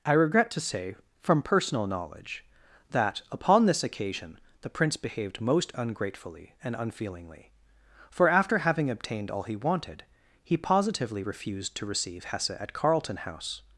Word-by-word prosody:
I 150 - +4
regret 165 +10 +6
to 180 - -3
say, 95 - -4 0.3
from 165 -6 +4
personal 180 - +2
knowledge, 90 -5 -7 0.5
that, - - +1
upon 210 +4 +6
this 170 -6 +3
occasion 95 -8 -6 0.2
the - - -9
Prince 155 -2 +1
behaved 105 0 -7
most 160 +10 +2
ungratefully 115 -5 -7
and 125 -2 -4
unfeelingly; 100 -8 -9 0.6
for, 180 - +5
after 195 +5 +6
having 165 -5 +2
obtained 110 -3 -6
all 100 - -4
he 110 - -6
wanted, 160 - -3 0.4
he 170 - +1
positively 165 - +1
refused 95 -1 -6
to - - -5
receive 95 -4 -4
Hesse - - -1
at - - -9
Carlton 155 +1 +1
House. - - -8
120 Hz, 150 wpm, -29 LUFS, 100-165 Hz, 0.6 s, regret